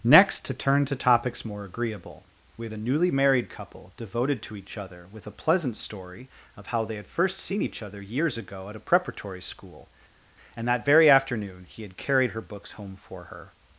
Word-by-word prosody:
Next, 155 +12 +8
to 130 - -4
turn 140 +1 +2
to 140 0 -3
topics 125 -1 +2
more 105 -2 -7
agreeable, 105 0 -6 0.3
we 115 - -7
had 110 - -8
a 105 0 -7
newly 150 +10 +2
married 135 -2 +3
couple, 90 - -13
devoted 120 +3 -2
to 110 - -9
each 100 -1 -11
other, 95 -4 -10
with 110 0 -14
a - - -7
pleasant 155 - 0
story 95 +4 -10 0.3
of - - -15
how 115 -2 -1
they 110 - -6
had 105 - -10
first 190 +2 0
seen 200 +2 -2
each - - -4
other 100 -1 -10
years 130 +9 -1
ago 95 -3 -9
at 105 - -10
a - - -10
preparatory 105 - -1
school, - - -10 0.7
and 115 +1 -5
that 120 -3 +1
very 155 +2 +8
afternoon 110 -10 +3
he 110 - -14
had 95 -3 -12
carried 130 -3 +2
her 110 - -6
books 105 -2 -11
home 100 -3 -11
for - - -13
her. - - -15
115 Hz, 205 wpm, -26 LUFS, 105-135 Hz, 0.7 s, Next